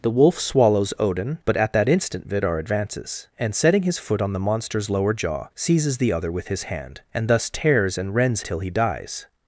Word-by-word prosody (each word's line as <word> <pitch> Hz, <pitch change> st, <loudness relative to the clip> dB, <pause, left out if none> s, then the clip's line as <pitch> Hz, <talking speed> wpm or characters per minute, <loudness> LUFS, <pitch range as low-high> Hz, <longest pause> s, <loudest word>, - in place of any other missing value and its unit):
The 115 Hz, -, +1 dB
wolf 145 Hz, +9 st, +6 dB
swallows 105 Hz, -6 st, +3 dB
Odin, 105 Hz, -, -2 dB
but 110 Hz, -, +2 dB
at 110 Hz, 0 st, +1 dB
that 110 Hz, +3 st, +3 dB
instant 160 Hz, -, 0 dB
Vidar 100 Hz, -4 st, -1 dB
advances, 105 Hz, +6 st, -5 dB
and 115 Hz, -3 st, -3 dB
setting 170 Hz, -, +4 dB
his 180 Hz, -1 st, -1 dB
foot 105 Hz, -, -2 dB
on 100 Hz, -1 st, -2 dB
the 95 Hz, -, -3 dB
monster's 110 Hz, +1 st, -2 dB
lower 100 Hz, +1 st, +1 dB
jaw, 110 Hz, -, -5 dB
seizes 150 Hz, -6 st, +1 dB
the 120 Hz, -4 st, +2 dB
other 85 Hz, 0 st, -3 dB
with 90 Hz, +1 st, -6 dB
his 95 Hz, -1 st, -4 dB
hand, -, -, -9 dB
and 115 Hz, -1 st, -2 dB
thus 115 Hz, -2 st, +2 dB
tears 105 Hz, -, +2 dB
and 95 Hz, +3 st, -5 dB
rends 120 Hz, -4 st, +2 dB
till 85 Hz, -3 st, -6 dB
he 95 Hz, -, -6 dB
dies. 115 Hz, +3 st, -3 dB
110 Hz, 210 wpm, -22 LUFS, 100-125 Hz, -, wolf